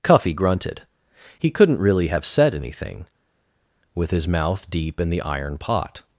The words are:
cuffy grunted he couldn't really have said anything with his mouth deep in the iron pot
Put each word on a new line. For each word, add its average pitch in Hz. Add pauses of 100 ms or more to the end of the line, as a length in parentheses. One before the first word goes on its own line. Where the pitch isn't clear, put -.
cuffy 135
grunted 92 (580)
he 160
couldn't 160
really 92
have 82
said 147
anything 60 (880)
with 85
his 85
mouth 85
deep 80
in 85
the 85
iron 73
pot - (160)